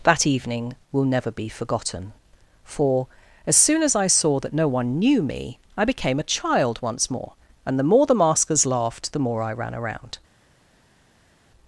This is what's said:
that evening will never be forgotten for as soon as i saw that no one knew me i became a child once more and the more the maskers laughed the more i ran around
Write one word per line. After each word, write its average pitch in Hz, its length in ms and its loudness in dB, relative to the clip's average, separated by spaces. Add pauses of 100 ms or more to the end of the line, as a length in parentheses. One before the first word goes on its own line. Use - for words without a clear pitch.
that 165 220 4
evening 120 500 -2 (160)
will 139 140 0
never 127 240 0
be 110 180 -6
forgotten 107 640 -6 (520)
for 131 400 0 (400)
as 156 100 0
soon 320 280 4
as 294 120 0
i 196 120 2
saw 147 320 2
that - 140 -8
no 156 140 0
one 123 300 -2
knew 240 240 4
me 117 380 -6 (180)
i 208 80 0
became 147 340 -2
a - 100 -6
child 175 520 0
once 120 300 -4
more - 220 -8 (340)
and 131 100 0
the 135 60 2
more 240 240 6
the 269 80 4
maskers 160 500 2
laughed 120 480 -4
the 156 60 -4
more 117 240 0
i 110 100 -4
ran 117 220 -6
around 113 420 -10 (1500)